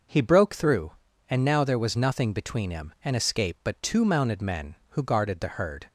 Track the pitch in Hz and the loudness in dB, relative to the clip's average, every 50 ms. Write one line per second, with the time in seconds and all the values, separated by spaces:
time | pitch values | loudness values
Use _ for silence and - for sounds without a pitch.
0 | _ _ - 151 120 - 165 190 208 - - - - 151 135 92 78 82 - - | _ _ 0 0 4 6 6 6 6 6 2 -2 2 2 2 2 -2 -8 -14 -20
1 | _ _ _ _ _ _ 131 127 131 143 151 151 143 127 131 120 113 113 - 120 | _ _ _ _ _ _ 0 2 2 2 2 2 2 2 0 0 0 0 0 0
2 | 127 135 127 - 131 110 98 107 - - - 120 104 90 85 80 76 80 - _ | 0 0 0 0 -2 -2 -2 -4 -6 -4 -6 -4 -4 -4 -6 -8 -10 -12 -16 _
3 | - 143 127 117 - - - - 107 87 82 _ _ 110 101 _ - - - 226 | -6 -4 -2 0 -2 -2 0 0 -2 -2 -4 _ _ -8 -6 _ -6 -2 0 2
4 | 233 208 175 147 135 117 110 90 104 95 90 80 73 73 78 _ _ _ - 147 | 2 2 2 2 2 0 -2 -2 -4 -4 -4 -4 -6 -10 -16 _ _ _ -6 -6
5 | 135 - 123 107 104 101 95 80 - 87 - - 95 80 71 71 - - | -2 0 0 0 0 0 -4 -4 -6 -8 -4 -6 -6 -6 -6 -10 -14 -18